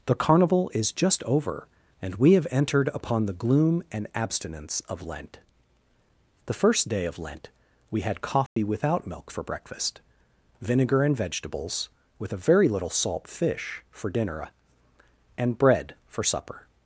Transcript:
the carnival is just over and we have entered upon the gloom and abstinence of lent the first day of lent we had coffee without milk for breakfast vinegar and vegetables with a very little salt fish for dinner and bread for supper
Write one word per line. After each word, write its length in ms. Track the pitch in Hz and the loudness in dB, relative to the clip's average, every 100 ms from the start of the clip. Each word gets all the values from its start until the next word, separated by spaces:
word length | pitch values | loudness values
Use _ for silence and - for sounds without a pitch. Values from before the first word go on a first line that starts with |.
| - | 0
the 80 | |
carnival 560 | 123 - 165 175 180 185 | 0 6 6 6 2 0
is 180 | 113 110 | -2 -4
just 320 | - 185 - | 0 0 0
over 420 | - 143 139 73 - _ _ _ | 0 0 0 -8 -14 _ _ _
and 140 | 92 | -8
we 180 | 95 139 | 4 6
have 140 | 190 151 | 6 4
entered 400 | 131 143 143 131 | 0 2 2 0
upon 340 | - - 117 104 | -4 -2 0 0
the 100 | 92 | -2
gloom 460 | 117 139 160 170 - | 2 4 4 0 -4
and 160 | 110 104 | -8 -6
abstinence 640 | 117 113 - 90 78 76 - | -4 -4 -4 -8 -10 -8 -10
of 220 | - 85 | -8 -10
lent 360 | 82 76 73 - _ _ _ _ _ _ _ _ _ _ - | -8 -10 -12 -20 _ _ _ _ _ _ _ _ _ _ -8
the 80 | |
first 340 | - 202 226 - | 2 2 2 -2
day 160 | 101 | -2
of 140 | 87 80 | -4 -6
lent 300 | 80 69 - _ _ _ _ | -10 -10 -16 _ _ _ _
we 100 | 107 | -4
had 200 | 90 101 | -4 -6
coffee 420 | - 139 135 - | -2 0 0 -2
without 420 | 104 107 147 156 | -2 -2 0 -2
milk 240 | - 82 - | -4 -12 -10
for 140 | - | -10
breakfast 580 | 76 80 - - - - _ _ _ _ _ _ | -8 -10 -10 -6 -6 -6 _ _ _ _ _ _
vinegar 440 | 101 123 127 135 | 0 2 4 4
and 120 | 143 | 2
vegetables 760 | 131 90 - 71 73 78 - - _ _ _ | 0 -2 -6 -8 -8 -6 -8 -8 _ _ _
with 160 | 107 | -8
a 100 | 98 | -2
very 240 | 117 185 170 | 4 6 6
little 220 | 98 87 | 2 -2
salt 380 | - 107 85 - | -2 -2 -4 -8
fish 560 | - 165 - - - _ | -4 -2 -2 -8 -12 _
for 180 | - 104 | -8 -4
dinner 400 | 117 104 78 - _ _ _ _ _ _ _ _ - | -2 -2 -4 -10 _ _ _ _ _ _ _ _ -4
and 220 | 123 117 | -2 4
bread 340 | 135 87 71 - _ | 6 6 0 -16 _
for 160 | - | -4
supper 420 | - - - - _ _ | -2 -4 -6 -18 _ _